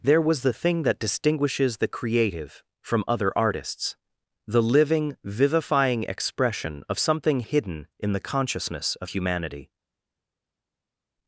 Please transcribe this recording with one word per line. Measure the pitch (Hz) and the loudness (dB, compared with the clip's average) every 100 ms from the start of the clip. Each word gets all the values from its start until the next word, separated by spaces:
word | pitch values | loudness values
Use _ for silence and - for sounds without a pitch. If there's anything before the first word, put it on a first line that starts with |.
There | 131 160 | 6 4
was | 156 151 | 4 2
the | 131 | 0
thing | - 175 170 | 0 0 2
that | 139 - | 0 0
distinguishes | 107 - 151 151 143 - 135 113 | -2 0 0 2 -2 0 -2 0
the | 113 | -2
creative | - 117 117 110 87 73 - _ _ | -2 0 2 2 -2 -10 -14 _ _
from | - 113 - | -2 -2 0
other | 117 98 | 0 2
artists, | - 110 80 - - - - _ _ _ _ - | 2 0 0 -8 -8 -8 -10 _ _ _ _ 0
the | 117 | 2
living, | 113 135 147 156 151 131 | 4 4 4 2 -2 -6
vivifying | - 104 139 160 - 143 135 120 | -10 0 2 2 2 0 2 0
expression | - - - - 123 - - 73 - | -4 -6 -6 -2 -2 -2 -6 -8 -6
of | 101 | -2
something | - 156 160 135 | 0 2 2 0
hidden | 113 147 98 80 76 _ | 0 -2 0 -8 -10 _
in | 104 | -2
the | 95 | -2
consciousness | - 135 131 - - 76 - - | -2 -2 -2 -4 -6 -6 -6 -6
of | 92 | -6
humanity. | 95 92 90 82 71 69 _ _ _ _ _ _ _ _ _ _ _ _ _ _ _ | -2 -2 -2 -4 -8 -14 _ _ _ _ _ _ _ _ _ _ _ _ _ _ _